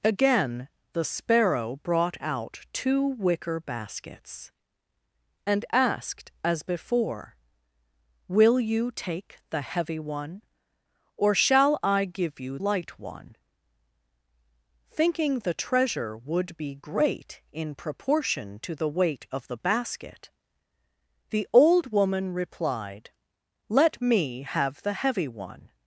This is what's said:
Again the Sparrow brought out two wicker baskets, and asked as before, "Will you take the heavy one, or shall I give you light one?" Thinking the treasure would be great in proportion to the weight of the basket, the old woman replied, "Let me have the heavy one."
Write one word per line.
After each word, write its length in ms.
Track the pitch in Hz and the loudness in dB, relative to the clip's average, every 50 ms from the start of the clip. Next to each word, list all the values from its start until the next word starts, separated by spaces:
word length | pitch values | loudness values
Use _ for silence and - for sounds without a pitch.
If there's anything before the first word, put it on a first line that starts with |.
| - | 2
Again 640 | 220 208 - 269 269 254 208 147 123 120 120 127 - _ _ _ _ _ | 0 2 4 2 4 4 2 2 0 -2 -6 -8 -12 _ _ _ _ _
the 120 | 170 160 | -4 -4
Sparrow 680 | - - - _ - 226 233 226 190 147 123 113 113 135 143 _ | -4 -6 -8 _ 2 4 4 6 4 2 2 0 -2 -6 -6 _
brought 340 | 175 170 165 170 175 - - | 0 2 2 2 0 -2 -6
out 460 | 135 151 139 123 110 - - - - _ - | -4 -4 -4 -4 -4 -8 -12 -18 -20 _ -10
two 320 | - - 262 269 277 277 | -2 0 2 2 2 2
wicker 540 | 277 262 233 196 180 175 - - 170 165 165 | 0 -2 0 2 0 0 0 -2 -6 -6 -6
baskets, 920 | - - 123 117 107 101 - - - - - - _ - - - - - _ _ _ _ _ _ _ _ _ _ _ _ _ _ _ _ _ _ _ | -6 -6 -6 -6 -8 -8 -12 -12 -12 -14 -16 -16 _ -18 -18 -18 -18 -20 _ _ _ _ _ _ _ _ _ _ _ _ _ _ _ _ _ _ _
and 180 | 202 208 202 - - | -2 -2 -2 -2 0
asked 600 | - 247 262 220 - - - - - - - - _ _ - | 0 0 2 2 -2 -4 -8 -12 -14 -14 -16 -20 _ _ -2
as 200 | 170 170 156 - | -2 -2 -2 -4
before, 760 | - 180 165 - - 240 240 226 160 113 104 - - _ _ _ _ _ _ _ _ _ _ _ _ _ _ _ _ _ _ _ | -6 -6 -6 -4 -2 0 0 0 -2 -4 -8 -10 -16 _ _ _ _ _ _ _ _ _ _ _ _ _ _ _ _ _ _ _
"Will 320 | - 180 208 220 226 247 254 | -2 4 6 6 6 6 4
you 320 | 233 214 220 220 233 247 | 0 0 0 0 0 -2
take 460 | - - - 185 160 180 _ _ - - _ _ | -4 -6 -6 -4 -6 -6 _ _ -20 -20 _ _
the 100 | - 147 | -6 -6
heavy 380 | 131 - - 180 160 - 165 156 | -6 -2 -2 -2 -2 -2 -4 -6
one, 420 | 156 147 147 143 147 156 175 208 _ _ _ _ _ _ _ _ _ _ _ _ _ _ _ | -4 -6 -6 -6 -6 -8 -10 -14 _ _ _ _ _ _ _ _ _ _ _ _ _ _ _
or 200 | - 202 208 202 | 2 2 4 4
shall 420 | - - - 269 269 269 294 302 - - | 4 4 4 6 6 6 4 2 2 2
I 220 | 196 196 196 196 | 2 2 2 0
give 340 | 180 175 - 180 160 _ - | -2 -2 -2 -2 -2 _ -8
you 180 | 131 131 135 | -8 -8 -6
light 400 | 143 190 202 208 185 165 - - | -2 -2 0 0 0 -2 -6 -14
one?" 380 | - 101 95 85 - 98 - 113 _ _ _ _ _ _ _ _ _ _ _ _ _ _ _ _ _ _ _ _ _ _ _ _ _ _ _ _ _ _ _ | -10 -10 -10 -10 -10 -16 -18 -20 _ _ _ _ _ _ _ _ _ _ _ _ _ _ _ _ _ _ _ _ _ _ _ _ _ _ _ _ _ _ _
Thinking 520 | - - 311 349 320 - 311 294 277 247 | -2 2 2 2 2 0 0 0 0 0
the 140 | - 185 165 | -2 -4 -4
treasure 600 | - - - 254 254 262 247 - 147 120 110 110 | -4 -4 0 2 2 2 2 0 -4 -4 -6 -6
would 400 | 113 120 139 165 180 180 175 170 | -10 -6 -2 -2 -2 -2 -2 -6
be 200 | - 160 143 139 | -8 -8 -8 -8
great 680 | 139 - 151 156 156 302 247 135 - - - - - _ _ | -10 -12 -6 0 2 2 2 0 -4 -10 -20 -20 -20 _ _
in 240 | - 160 160 156 147 | -8 -6 -6 -6 -6
proportion 840 | - - 160 143 - - - 294 320 - - - 143 107 101 101 101 | -8 -8 -8 -8 -6 -2 0 0 0 0 -2 -4 -4 -6 -10 -10 -10
to 160 | - - 165 | -8 -8 -4
the 120 | 143 156 151 | -2 -2 -2
weight 380 | 147 175 185 170 143 - - _ | 2 2 0 0 0 -4 -8 _
of 160 | - 135 - - | -8 -8 -6 -6
the 80 | 123 | -10
basket, 720 | 120 - 170 208 240 240 - - - - 73 - - - - _ _ _ _ _ _ _ _ _ _ _ _ _ _ _ _ _ _ _ _ | -4 -2 0 0 0 -2 -6 -10 -10 -12 -16 -16 -18 -20 -20 _ _ _ _ _ _ _ _ _ _ _ _ _ _ _ _ _ _ _ _
the 180 | - 214 202 _ | -4 -4 -2 _
old 380 | - 247 294 330 349 359 330 240 | 8 8 10 10 6 4 2 2
woman 420 | 214 208 196 190 190 190 190 185 | 2 2 2 2 0 -2 -2 -4
replied, 800 | 180 180 180 _ - - 170 147 127 113 104 98 98 107 _ - _ _ _ _ _ _ _ _ _ _ _ _ | -4 -4 -6 _ -6 -4 -2 -2 -2 -4 -6 -8 -10 -12 _ -20 _ _ _ _ _ _ _ _ _ _ _ _
"Let 320 | 208 254 320 330 - - | 2 2 2 2 0 -2
me 420 | 240 247 240 202 160 131 120 123 | 0 2 2 2 0 -2 -4 -8
have 400 | 139 - - 165 139 139 143 - | -10 -4 -2 0 0 0 -2 -6
the 100 | - 202 | -6 -6
heavy 340 | 202 - - 269 240 202 160 | -6 -2 -2 -2 0 0 -4
one." 460 | 131 117 110 95 90 95 76 - - _ _ _ | -4 -6 -8 -10 -10 -12 -16 -20 -20 _ _ _